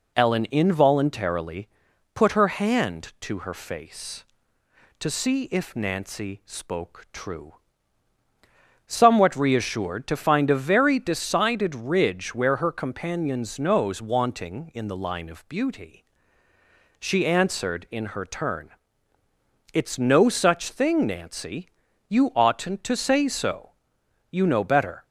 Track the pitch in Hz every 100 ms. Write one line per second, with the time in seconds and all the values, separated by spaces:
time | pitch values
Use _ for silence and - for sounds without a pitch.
0 | _ - 120 113 110 147 185 156 139 143
1 | 147 120 92 87 82 85 107 _ _ _
2 | _ - 208 208 196 - 208 247 123 82
3 | - _ - 101 92 85 - 85 82 -
4 | - - _ _ _ _ _ _ _ _
5 | 160 - 254 269 254 185 - 120 101 95
6 | 98 - 101 98 - - - 87 85 -
7 | - - - 80 76 - _ _ _ _
8 | _ _ _ _ _ _ _ _ _ -
9 | 233 226 190 135 139 127 - 117 90 87
10 | - 151 - 147 143 135 135 202 285 269
11 | 170 160 - 175 220 233 196 131 117 190
12 | 131 92 - 117 127 135 165 - 135 123
13 | 170 175 151 127 113 - 151 165 104 92
14 | 110 123 123 - 85 101 165 117 107 95
15 | 92 90 82 82 _ 175 262 - 82 _
16 | _ _ _ _ _ _ _ _ _ _
17 | - 190 151 175 190 - 92 85 - 117
18 | 107 104 92 - 143 82 76 _ _ _
19 | _ _ _ _ _ _ _ 165 - -
20 | 123 139 233 - 180 165 - - 285 330
21 | 151 87 82 - - 120 - _ _ _
22 | _ 220 269 123 113 - 180 196 - 247
23 | - 277 285 - 107 - - _ _ _
24 | _ _ _ 175 190 117 95 139 98 82
25 | _